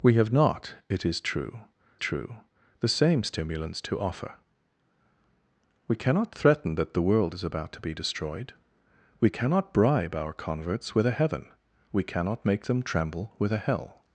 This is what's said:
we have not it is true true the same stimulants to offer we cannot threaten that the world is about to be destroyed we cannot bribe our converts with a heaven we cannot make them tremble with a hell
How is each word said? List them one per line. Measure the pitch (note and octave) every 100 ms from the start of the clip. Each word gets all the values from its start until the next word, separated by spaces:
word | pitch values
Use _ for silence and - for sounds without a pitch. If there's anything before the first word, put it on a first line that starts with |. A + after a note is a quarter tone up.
we | B2+
have | A2+ A2
not | C3 D3+ - - - _
it | F#2+
is | F2+ D#2+
true | - - B1 - - _ _ _
true | - D2 - A2+ _ _ _ _
the | A#2
same | - D#3 D#3
stimulants | G#2 - D#2+ D#2+ D#2+ -
to | - -
offer | F#2+ - - - _ _ _ _ _ _ _ _ _ _ _ _ _ _ -
we | A2+
cannot | B2+ E3 A#3
threaten | - D3 D3 -
that | D#2+ D#2+
the | F2+
world | F2 A2 F2
is | F2+
about | F2 D#2+ D#2
to | -
be | E2+
destroyed | D#2+ - - D#2 E2 C3 - _ _ _ _ _ _
we | A2
cannot | - B2 F#3 -
bribe | G#2 A2+ D3 E2+
our | D#2+ D#2
converts | - - D#2+ E2 G#2+ -
with | A2 A#2
a |
heaven | A#2+ D#3 C2+ - _ _ _ _
we | G2+
cannot | - F2+ F2 A2+
make | G#2+ G2+ -
them | B2+
tremble | B2+ E2 E2 E2 G#2 _
with | G#2
a | G#2+
hell | - - - - _